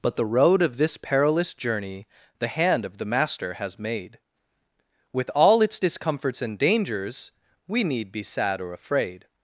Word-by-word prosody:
But 120 - -1
the 120 - 0
road 140 - +5
of 155 -9 +1
this 155 +2 +2
perilous 150 +5 +1
journey 100 -4 -5 0.3
The 120 - -1
hand 160 - +1
of 95 +1 -12
the - - -6
Master 125 - -1
has 100 -1 -7
made; 110 -3 -7 0.9
With 130 0 -3
all 215 +10 +7
its 215 -1 +3
discomforts 145 -8 -1
and 110 -4 -5
dangers, 180 - 0 0.4
We 225 +4 +1
need 115 - -3
be 105 0 -7
sad 95 -1 0
or 90 -1 -8
afraid. 90 -2 -3
125 Hz, 165 wpm, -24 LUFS, 105-155 Hz, 0.9 s, all